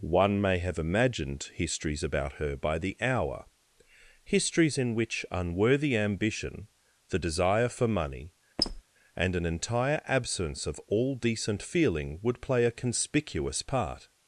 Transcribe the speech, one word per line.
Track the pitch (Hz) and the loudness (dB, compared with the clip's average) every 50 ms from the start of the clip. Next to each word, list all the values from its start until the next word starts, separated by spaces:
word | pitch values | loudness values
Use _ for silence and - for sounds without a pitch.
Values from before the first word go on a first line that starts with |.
One | - 80 82 90 95 101 101 101 | -2 4 4 6 6 6 4 4
may | 101 95 92 | 4 2 2
have | 87 85 90 82 82 | 2 0 -2 -2 -2
imagined | 80 82 90 107 127 131 117 - 76 67 69 69 - - - | -2 0 2 2 2 2 0 -2 -4 -6 -6 -8 -10 -12 -4
histories | - 87 78 - - - 80 76 73 | -4 -4 -2 -2 -4 -2 -4 -2 -2
about | 80 76 73 73 69 69 - | -4 -2 -2 -2 -2 -4 -4
her | - 78 73 69 | -4 -4 -4 -4
by | 65 - 78 80 82 | -2 -2 -2 -2 0
the | 85 95 - - | -2 -4 -4 -2
hour, | 113 127 131 113 82 69 60 - - - _ _ _ _ _ _ _ _ - - - - - _ _ | -2 0 0 0 -2 -2 -4 -8 -12 -20 _ _ _ _ _ _ _ _ -20 -20 -20 -20 -20 _ _
histories | - - 196 - - - 170 165 151 - 143 | 0 0 2 2 2 2 2 2 2 2 0
in | 127 120 113 | -2 0 0
which | 113 113 - - - - - | 0 0 0 -2 -8 -6 -4
unworthy | 92 90 90 87 85 92 104 120 139 143 151 147 123 | -4 -2 -2 -2 2 4 4 4 4 4 2 2 2
ambition, | 107 107 104 101 90 107 113 - - - 69 - - 104 - _ _ _ _ _ _ _ _ | 2 2 0 0 0 0 -2 -2 -2 -8 -8 -10 -10 -16 -18 _ _ _ _ _ _ _ _
the | - 90 | -4 -2
desire | 73 87 78 87 87 92 101 113 123 120 | -2 -2 0 2 2 4 4 2 2 0
for | - - 123 | 0 0 0
money, | 113 107 90 78 71 67 62 71 87 _ _ _ _ _ - - - - - _ _ _ _ _ _ _ | 2 2 0 -2 -2 -6 -10 -12 -14 _ _ _ _ _ 0 0 0 0 -10 _ _ _ _ _ _ _
and | - 85 95 87 | 0 0 2 2
an | 87 85 | 2 2
entire | 82 82 82 - - 117 120 123 139 151 - - | 0 0 -2 -2 -2 0 0 2 2 0 -2 0
absence | - 131 135 120 - - - 90 76 71 - - | 0 0 0 0 -2 -4 -2 -2 -4 -4 -4 -6
of | 85 76 - | -6 -6 -8
all | - - 101 107 127 135 139 | -4 0 2 2 2 0 -2
decent | 113 - 120 113 - - - 104 98 | 0 0 0 0 0 -2 -2 -2 -4
feeling | - - - 175 160 120 85 76 71 71 76 87 | -4 -2 2 2 2 4 2 0 -4 -4 -8 -2
would | 104 120 123 - | -2 -2 -2 -2
play | - - 131 123 120 | -2 0 2 4 4
a | 117 | 2
conspicuous | - - - 123 113 - - - - 151 - - - 80 69 67 - - | 0 0 -4 -2 0 -2 -4 0 0 -2 -2 0 -4 -2 -2 -2 -4 -6
part. | - - - 127 101 69 64 - - _ _ _ _ | -6 -2 -2 -2 -2 -2 -6 -10 -14 _ _ _ _